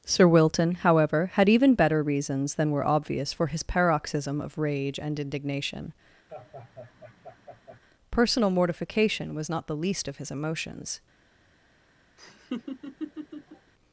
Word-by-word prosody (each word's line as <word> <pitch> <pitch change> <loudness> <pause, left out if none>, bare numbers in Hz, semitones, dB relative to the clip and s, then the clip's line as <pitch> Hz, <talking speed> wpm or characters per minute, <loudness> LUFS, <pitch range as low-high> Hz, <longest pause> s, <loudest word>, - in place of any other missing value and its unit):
Sir 185 - +6
Wilton, 165 +1 +4
however, 160 0 +3
had 200 -1 +4
even 250 +5 +7
better 155 -5 +3
reasons 140 -1 -3
than 155 -2 0
were 140 -2 -1
obvious 150 -2 -1
for 170 - -2
his 160 +2 -5
paroxysm 150 -4 -1
of - - -12
rage 140 -2 -3
and 150 0 -6
indignation; 140 -1 -6 2.2
personal 235 -3 +2
mortification 180 +4 -1
was 155 +1 -7
not 165 0 -6
the 155 - -5
least 170 -2 -3
of 140 - -10
his 140 - -11
emotions. 155 +4 -7
155 Hz, 110 wpm, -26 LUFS, 145-175 Hz, 2.2 s, even